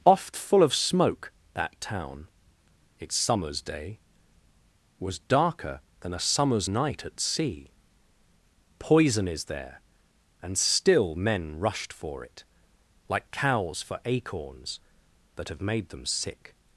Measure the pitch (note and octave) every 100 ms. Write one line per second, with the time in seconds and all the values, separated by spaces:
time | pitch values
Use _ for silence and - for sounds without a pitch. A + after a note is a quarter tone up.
0 | - F#3+ - - - G3 D#3 - - F3+
1 | C#3+ - - _ _ - E2 - - G2+
2 | C#2+ C#2 E2 _ _ _ _ _ _ _
3 | - - - A2 D#2 D2 - D2+ D#2+ A2
4 | _ _ _ _ _ _ _ _ _ _
5 | F#2 F#2 _ C3 E3+ - D2+ C2+ _ _
6 | F2+ F2+ - - C#3+ A2+ F2+ G#2 D3 -
7 | - - - - D#3 D2+ C2+ _ _ _
8 | _ _ _ _ _ _ _ _ - D#3
9 | D#3 A2 F#2 D#2+ - C#2+ C2 C2+ _ _
10 | _ _ _ _ F2+ F#2+ - - - E3+
11 | F#2 D#2+ G#2 G#2 D#2 D#2 G#2+ - - -
12 | D#2+ C2+ A#1+ - - _ _ _ _ _
13 | - G2+ - - C#3 A#2+ F2 D2+ - F#2+
14 | A#2+ B2+ - F2+ C#2 C2 A#1+ - _ _
15 | _ _ _ - D#2+ E2+ G2 A2+ F#2 C#2+
16 | - - - - - _ _